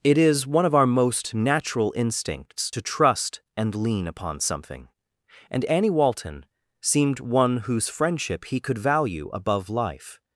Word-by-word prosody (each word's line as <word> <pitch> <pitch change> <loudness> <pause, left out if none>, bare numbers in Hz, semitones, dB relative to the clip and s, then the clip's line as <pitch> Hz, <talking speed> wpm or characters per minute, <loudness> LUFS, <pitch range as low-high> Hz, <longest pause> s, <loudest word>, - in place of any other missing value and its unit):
It 145 +1 +5
is 150 -4 +5
one 160 +5 +3
of 170 - +1
our 140 -2 +7
most 125 -1 +1
natural 115 -2 0
instincts 115 -1 -3
to - - -6
trust - - +2 0.2
and 110 -1 -2
lean 105 -4 -2
upon 80 -3 -8
something, 65 0 -4 0.6
and 130 - -2
Annie 175 +3 +2
Walton 100 - 0 0.4
seemed 140 -3 +3
one 125 -2 +1
whose 115 -3 0
friendship 160 0 -2
he 130 -1 -4
could 135 -3 -3
value 130 - -1
above 100 0 -3
life. 110 - -5
125 Hz, 150 wpm, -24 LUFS, 105-145 Hz, 0.6 s, our